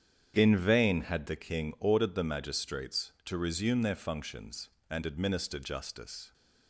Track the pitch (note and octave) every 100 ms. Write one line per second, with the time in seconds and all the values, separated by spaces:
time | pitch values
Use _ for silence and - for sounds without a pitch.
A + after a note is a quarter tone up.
0 | _ _ _ G#2+ G#2+ G2+ F2 A#2 A2+ E2+
1 | D#2 E2+ D2 D#2+ - E2 D#2 - G2+ A2
2 | A2 F2+ D#2+ D2 C#2 C2+ - C#2 C2 -
3 | - _ - F2+ E2+ E2 A2 B2 A2 F2+
4 | - D#2 - A#1 G#1+ - - _ _ D#2+
5 | E2 D2+ G2 F2+ - D2 C2+ C2+ - -
6 | A1+ - - _ _ _